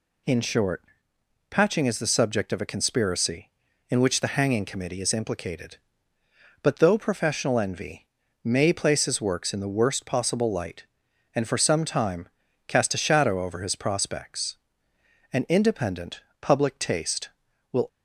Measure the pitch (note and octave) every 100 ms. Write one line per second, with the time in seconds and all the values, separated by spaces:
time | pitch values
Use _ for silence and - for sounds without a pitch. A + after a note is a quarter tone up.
0 | _ _ - B2 - A#2+ F#2+ E2+ _ _
1 | _ _ _ _ _ - G#3 - C3 A2
2 | - - A2 G#2+ - F#2+ G2+ G#2 - B2+
3 | G2+ F2 - E2+ - _ _ _ _ B2
4 | B2+ - - - C#3 A#2 F#2+ G2 F2+ F#2
5 | F#2 A2 A2 A#2+ G2 E2 - - _ _
6 | _ _ _ _ - _ D3 - D#3+ G#3+
7 | - F#3+ D#3+ - D3 A#2+ G2 F2 D#2+ G2
8 | _ _ _ _ A#2 B2+ D#3 E3+ D#3+ D3
9 | - C3 G#2 F2 - G2+ G2 G2+ A#2+ -
10 | - B2+ A#2+ B2 A#2+ F#2 E2+ - - _
11 | _ _ _ - A2+ A#2+ - D#3 D#3+ D3
12 | G#2+ F2 F2 _ _ _ - B2+ - -
13 | - D3+ C3 F#2 F#2 F2 F#2+ - A2+ G2
14 | - D#2+ - - - - _ _ _ _
15 | _ _ _ C3 - F3+ A3 - G#2+ F2
16 | F2 - _ _ - C#3 C#3+ _ - F2+
17 | D#2 - - _ _ _ _ C3 - _